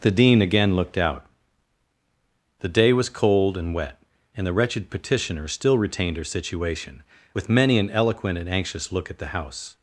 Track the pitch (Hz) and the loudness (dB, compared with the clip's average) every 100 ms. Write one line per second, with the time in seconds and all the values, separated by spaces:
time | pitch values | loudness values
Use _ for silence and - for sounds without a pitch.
0 | 110 98 127 120 95 104 101 92 87 95 | 2 6 6 6 6 4 4 2 -2 0
1 | 82 71 _ _ _ _ _ _ _ _ | -2 -2 _ _ _ _ _ _ _ _
2 | _ _ _ _ _ _ 92 98 117 127 | _ _ _ _ _ _ -2 4 4 4
3 | 120 - 107 101 98 92 85 85 73 - | -2 0 2 4 2 -2 -4 -4 -6 -12
4 | _ _ _ - 92 90 120 117 92 98 | _ _ _ -6 -2 0 0 -4 -8 -12
5 | - 127 - 82 78 - 135 127 101 - | -2 -4 -2 -8 -8 -2 2 2 0 -2
6 | 90 80 78 - - 85 85 80 - 67 | -4 -4 -6 -8 -6 -4 -4 -6 -10 -18
7 | _ _ _ 101 - 117 135 117 101 110 | _ _ _ -8 0 2 4 4 2 0
8 | 113 - 101 87 87 92 90 - - 90 | 0 0 -4 -4 -2 -4 -4 -8 -6 -6
9 | - 90 78 87 71 - - _ | -6 -12 -8 -8 -8 -14 -18 _